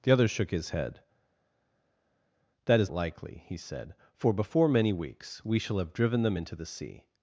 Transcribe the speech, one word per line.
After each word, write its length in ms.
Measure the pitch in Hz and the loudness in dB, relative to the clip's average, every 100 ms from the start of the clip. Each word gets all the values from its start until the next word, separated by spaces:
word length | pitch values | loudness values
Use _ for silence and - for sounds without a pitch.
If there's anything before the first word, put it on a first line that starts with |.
The 80 | - | 6
other 160 | 131 113 | 6 4
shook 240 | - 101 | 2 -2
his 180 | 87 - | -2 -2
head. 320 | 82 64 - _ _ _ _ _ _ _ _ _ _ _ _ _ _ _ _ - | -4 -4 -8 _ _ _ _ _ _ _ _ _ _ _ _ _ _ _ _ 2
"That 140 | 117 | 4
is 100 | 101 | 4
likely," 520 | 82 85 - - 80 - | 0 -4 -6 -16 -16 -12
he 100 | 87 | -12
said, 360 | - 65 60 - _ | -10 -10 -12 -18 _
"for 200 | _ 117 | _ 0
before 340 | 101 104 165 160 | 0 0 2 4
many 240 | 123 110 | 4 2
weeks, 540 | 90 73 - - - | 0 -6 -10 -18 -10
we 140 | 110 110 | -2 -2
shall 200 | - 104 | 0 -4
have 140 | 82 | -4
driven 300 | - 117 120 | 0 0 2
them 120 | 113 | 0
into 220 | 92 82 | 0 -6
the 100 | 82 | -10
sea." 440 | 80 - 64 50 _ _ | -12 -12 -14 -14 _ _